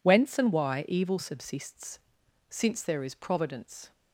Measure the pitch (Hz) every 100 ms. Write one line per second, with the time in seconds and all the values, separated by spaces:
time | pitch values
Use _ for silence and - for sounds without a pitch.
0 | 180 202 285 - 247 160 139 131 - 180
1 | 185 190 - 127 - 143 - - - -
2 | _ _ _ _ _ - 226 - - 151
3 | 135 - - 180 156 123 - - - _
4 | _